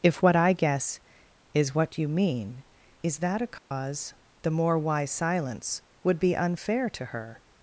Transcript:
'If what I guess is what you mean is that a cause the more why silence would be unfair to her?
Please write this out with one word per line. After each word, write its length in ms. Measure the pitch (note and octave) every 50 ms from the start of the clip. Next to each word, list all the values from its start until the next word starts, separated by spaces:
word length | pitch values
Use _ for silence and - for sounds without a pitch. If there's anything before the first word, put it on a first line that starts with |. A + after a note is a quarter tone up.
| -
'If 200 | F3 D#3+ - -
what 120 | F3+ F3
I 180 | E3+ E3+ F#3 F#3
guess 460 | E3+ E3 D3 C#3 C#3 - - - - _ _ - - - _ _ _ _ _ -
is 220 | D3 D3 C3+ C3+
what 220 | D#3 D#3+ - -
you 100 | - D#3
mean 560 | D3 D3+ F3+ G3+ F3+ B2+ A#2+ G#2 G2 A#2+ B2+ - _ _ _ - - - _ -
is 160 | E3+ C#3+ -
that 220 | F3 F3+ F#3+ A3
a 60 | A#3+
cause 640 | A#3 - - _ _ C#3 C3+ C3+ C3+ C#3+ C#3+ - - - - _ _ _ _ -
the 80 | E3
more 280 | D#3+ E3 E3 E3+ E3 D#3+
why 260 | D3+ D#3 D3+ D3 C#3+
silence 760 | C3+ - - E3+ E3 F3+ F3+ D3 B2+ A2+ - - - - - _ _ _ _ -
would 160 | F3+ F3+ D#3
be 160 | F#3 F3+ F3
unfair 540 | - F3 F3 F3 - - - A3 B3+ C4 A3
to 160 | - - B2+
her? 340 | - - A#2 A2 A2+ A2 - _ _ _ _